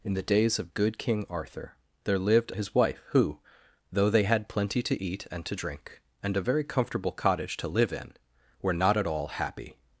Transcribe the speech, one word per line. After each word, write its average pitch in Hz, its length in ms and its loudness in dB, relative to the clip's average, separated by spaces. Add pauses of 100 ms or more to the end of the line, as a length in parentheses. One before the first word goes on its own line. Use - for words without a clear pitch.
In 101 120 -4
the 92 80 -4
days 110 340 4
of 87 160 -8
good 107 240 0
king 107 320 -2
Arthur - 460 -8 (300)
there 98 120 2
lived 107 380 4
his 101 200 -4
wife 113 340 2
who, 95 300 2 (520)
though 98 180 4
they 104 140 4
had 107 240 0
plenty 101 360 -2
to - 200 -4
eat 92 280 -4
and 87 160 -8
to - 80 -4
drink, - 480 -8 (220)
and 101 140 -2
a 98 40 2
very 120 240 0
comfortable 101 480 -2
cottage - 460 0
to - 100 -6
live 104 240 2
in, - 220 -10 (460)
were 95 120 0
not 90 240 4
at 101 100 0
all 78 220 -2
happy. 62 480 -8 (240)